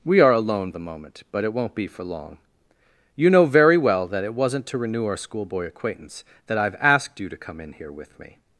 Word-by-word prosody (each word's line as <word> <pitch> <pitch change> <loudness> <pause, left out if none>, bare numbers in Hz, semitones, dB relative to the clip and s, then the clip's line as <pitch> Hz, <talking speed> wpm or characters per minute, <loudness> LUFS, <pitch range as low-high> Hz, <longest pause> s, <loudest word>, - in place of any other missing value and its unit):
"We 185 +4 +3
are 130 - +8
alone 105 -5 -2
the 85 - -13
moment 80 -3 -15
but - - -4
it 110 0 -4
won't 120 -4 -5
be 105 -3 -6
for 90 - -14
long. 85 -4 -12 0.8
You 165 +6 +3
know 180 -2 +7
very 155 +3 +6
well 95 - +1
that 100 0 -5
it 105 +2 -8
wasn't 130 0 -3
to 130 - -6
renew 115 -1 -5
our 100 -2 -4
schoolboy 95 -4 -8
acquaintance 80 - -10 0.2
that 110 - -3
I've 105 -3 -2
asked 140 -4 +2
you 95 - -8
to - - -14
come 80 - -15
in 80 -1 -16
here - - -16
with 75 +1 -19
me." - - -22
110 Hz, 230 wpm, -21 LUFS, 90-135 Hz, 0.8 s, are